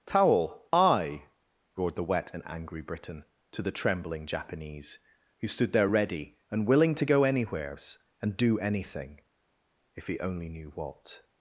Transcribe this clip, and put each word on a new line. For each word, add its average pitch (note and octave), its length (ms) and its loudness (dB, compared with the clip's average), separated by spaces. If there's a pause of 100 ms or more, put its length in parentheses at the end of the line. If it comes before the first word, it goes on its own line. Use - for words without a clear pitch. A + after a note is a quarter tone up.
Towel A#2+ 680 4
I" G#2 520 4 (520)
roared F2+ 180 0
the F#2 80 -4
wet E2+ 300 0
and E2 120 -8
angry D#2+ 360 -10
Briton D#2 440 -12 (260)
to - 120 -8
the F#2 80 -2
trembling E2 560 -2
Japanese D2+ 720 -8 (420)
who A2+ 60 -4
stood G#2+ 260 0
there G#2 160 4
ready F#2+ 500 -2 (140)
and G#2+ 160 0
willing D3+ 280 6
to D3 100 0
go C#3 180 4
anywheres G2+ 760 -2 (220)
and G#2 160 -2
do A#2 220 4
anything, F2 640 -6 (720)
if - 120 -14
he F2+ 120 -4
only F2 300 -4
knew D#2+ 220 -12
what. - 520 -12 (180)